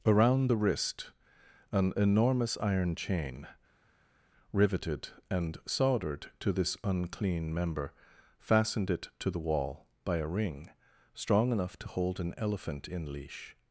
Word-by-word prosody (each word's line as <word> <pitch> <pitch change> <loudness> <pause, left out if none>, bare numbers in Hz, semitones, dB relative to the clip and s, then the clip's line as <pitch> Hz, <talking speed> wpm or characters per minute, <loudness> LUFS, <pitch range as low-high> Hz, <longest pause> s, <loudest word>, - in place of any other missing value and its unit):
"Around 120 +5 +6
the 120 - +4
wrist, 105 -2 0 0.6
an 95 -1 +3
enormous 115 +4 +4
iron 95 -5 +1
chain, 70 -8 -4 1.0
riveted 95 -7 +1 0.2
and 85 -3 -2
soldered 125 - +1
to - - +1
this 95 -1 +1
unclean 90 -3 -1
member, 80 -5 -2 0.4
fastened 110 -3 +3
it 85 - -1
to - - 0
the - - -4
wall 80 -4 -2 0.2
by 85 - 0
a 80 -2 -1
ring, 85 -5 -3 0.4
strong 115 +5 +3
enough 90 -4 -2
to - - -10
hold 90 0 -2
an 85 -1 -3
elephant 100 -9 -4
in 80 -5 -6
leash. 70 0 -10
90 Hz, 130 wpm, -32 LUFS, 80-105 Hz, 1.0 s, Around